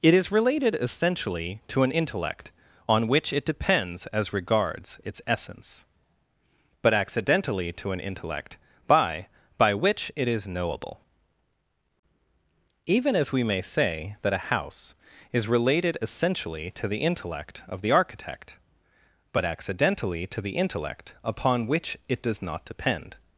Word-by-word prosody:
It 165 Hz, +2 st, +9 dB
is 185 Hz, +1 st, +4 dB
related 245 Hz, +3 st, +4 dB
essentially 110 Hz, -, 0 dB
to 135 Hz, -, +3 dB
an 130 Hz, -, +3 dB
intellect 160 Hz, +1 st, -3 dB, 0.3 s
on 110 Hz, 0 st, +4 dB
which 145 Hz, +3 st, +3 dB
it 145 Hz, -, 0 dB
depends 145 Hz, -, +1 dB
as 105 Hz, -3 st, -2 dB
regards 100 Hz, +2 st, 0 dB
its -, -, -8 dB
essence; -, -, -2 dB, 1.0 s
but -, -, +6 dB
accidentally 90 Hz, -3 st, +1 dB
to 100 Hz, +2 st, -5 dB
an 95 Hz, -, -3 dB
intellect 95 Hz, -1 st, -7 dB, 0.3 s
by -, -, +4 dB, 0.3 s
by 105 Hz, -, +6 dB
which 195 Hz, -, +2 dB
it 130 Hz, -5 st, 0 dB
is 110 Hz, -4 st, -1 dB
knowable; 90 Hz, -2 st, -5 dB, 1.9 s
even 250 Hz, -, +3 dB
as 140 Hz, -2 st, +1 dB
we 130 Hz, -2 st, +3 dB
may 100 Hz, -5 st, +1 dB
say 95 Hz, 0 st, -1 dB
that -, -, +1 dB
a -, -, -2 dB
house -, -, -3 dB, 0.4 s
is 115 Hz, -3 st, +1 dB
related 135 Hz, +9 st, +3 dB
essentially 90 Hz, -, -2 dB
to 110 Hz, -, -5 dB
the 105 Hz, +1 st, -3 dB
intellect 85 Hz, -, -3 dB
of -, -, -9 dB
the -, -, 0 dB
architect, -, -, +1 dB, 0.8 s
but -, -, +2 dB
accidentally 95 Hz, -, 0 dB
to 100 Hz, -, -6 dB
the 100 Hz, -3 st, -5 dB
intellect 185 Hz, 0 st, -3 dB
upon 125 Hz, -3 st, +1 dB
which 155 Hz, +6 st, 0 dB
it 125 Hz, -2 st, -2 dB
does 115 Hz, -4 st, -1 dB
not -, -, -7 dB
depend. -, -, -3 dB
115 Hz, 140 wpm, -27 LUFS, -, 1.9 s, It